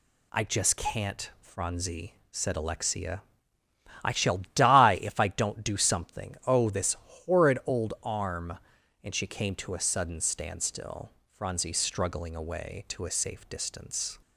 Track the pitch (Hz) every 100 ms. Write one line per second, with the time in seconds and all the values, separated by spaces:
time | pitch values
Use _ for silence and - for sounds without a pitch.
0 | _ _ _ 110 107 107 92 - - 113
1 | 101 - - - - - 87 87 90 85
2 | 90 _ _ - - 76 80 82 - 101
3 | 87 92 - _ _ _ _ _ - -
4 | - 123 127 95 95 - 123 139 120 92
5 | 104 - 104 - 107 110 107 101 - 92
6 | 87 - 98 - - 127 113 98 - -
7 | - - - 180 156 127 - 127 110 -
8 | 120 107 98 85 85 82 _ _ _ _
9 | 104 - 95 - 101 92 - 87 - -
10 | 85 80 - - 82 87 - - - -
11 | - _ _ _ 95 90 82 - - -
12 | 90 82 85 82 80 80 78 92 - -
13 | 87 - - - - - - - - -
14 | - - _